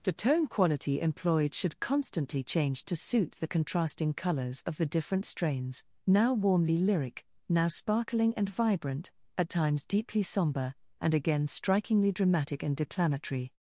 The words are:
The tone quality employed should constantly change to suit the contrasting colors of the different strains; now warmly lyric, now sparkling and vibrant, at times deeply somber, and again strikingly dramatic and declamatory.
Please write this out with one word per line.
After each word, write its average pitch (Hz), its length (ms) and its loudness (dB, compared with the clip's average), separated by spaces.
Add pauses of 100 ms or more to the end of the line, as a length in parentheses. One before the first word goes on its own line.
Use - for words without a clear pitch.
The 180 100 -2
tone 302 340 2
quality 147 520 0
employed 160 540 0
should - 260 -2
constantly 160 640 -2
change 143 420 0
to 175 100 -2
suit - 380 2
the - 140 -6
contrasting 160 680 -2
colors 131 500 -4
of 165 120 -4
the 170 100 0
different 170 400 -2
strains; 131 580 -4 (220)
now 214 260 4
warmly 180 460 2
lyric, 180 440 0 (240)
now 170 200 2
sparkling 226 680 0
and 202 140 0
vibrant, 180 600 -2 (260)
at 170 140 -2
times 151 360 0
deeply 214 380 -2
somber, 139 500 0 (280)
and 165 120 2
again 151 360 2
strikingly 202 640 2
dramatic 175 500 0
and 147 140 -2
declamatory. 143 760 -2 (160)